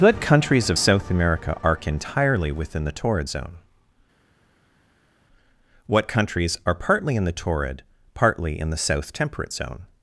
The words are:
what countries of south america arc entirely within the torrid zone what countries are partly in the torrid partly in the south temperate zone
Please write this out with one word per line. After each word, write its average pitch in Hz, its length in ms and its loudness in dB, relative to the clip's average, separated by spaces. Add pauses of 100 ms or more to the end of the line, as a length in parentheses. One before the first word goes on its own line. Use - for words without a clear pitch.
what 220 180 6
countries 147 520 4
of 82 80 2
south 98 320 2
america 85 520 0
arc 82 240 0
entirely 85 680 0
within 78 320 -6
the 73 60 -2
torrid 87 380 -4
zone 69 260 -8 (2250)
what 107 240 2
countries 90 560 0
are 87 80 2
partly 175 420 0
in 101 80 2
the 85 80 0
torrid 71 520 -4 (300)
partly 82 460 0
in 80 100 -2
the 80 60 -2
south - 380 -4
temperate - 400 -6
zone - 340 -10 (160)